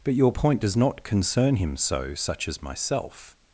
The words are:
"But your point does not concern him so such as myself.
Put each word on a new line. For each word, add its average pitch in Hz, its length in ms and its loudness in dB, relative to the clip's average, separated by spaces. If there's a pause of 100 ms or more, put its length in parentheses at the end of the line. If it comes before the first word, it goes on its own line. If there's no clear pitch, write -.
"But 135 120 0
your 127 160 6
point 139 320 2
does 101 160 0
not 123 280 2
concern 120 540 2
him 80 220 -2
so 67 380 -4
such - 340 -6
as 73 120 -8
myself. - 760 -8 (160)